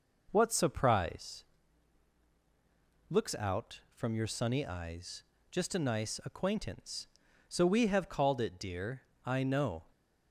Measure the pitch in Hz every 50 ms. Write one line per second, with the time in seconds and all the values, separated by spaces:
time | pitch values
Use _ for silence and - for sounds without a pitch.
0 | _ _ _ _ _ - - 202 233 220 - - 185 147 - - - 123 113 98
1 | 85 80 - - - - - - - _ _ _ _ _ _ _ _ _ _ _
2 | _ _ _ _ _ _ _ _ _ _ _ _ _ _ _ _ _ _ _ _
3 | _ _ 156 214 220 - - - 104 98 95 107 - _ - - - _ _ -
4 | - 117 113 110 110 107 - - 123 113 123 143 143 - 90 90 85 82 85 85
5 | 87 - - - _ _ _ _ _ _ - 180 180 - - 185 147 127 113 110
6 | 110 - - - - 143 _ - - 190 214 214 - - 87 - _ - - -
7 | - _ _ _ _ _ _ _ _ _ - - 175 180 196 233 247 196 202 196
8 | 180 - - - 143 139 139 123 117 101 90 - - 95 87 87 95 110 131 131
9 | _ _ _ _ _ 120 131 131 135 131 135 139 147 117 85 80 - _ _ _
10 | _ _ _ _ _ _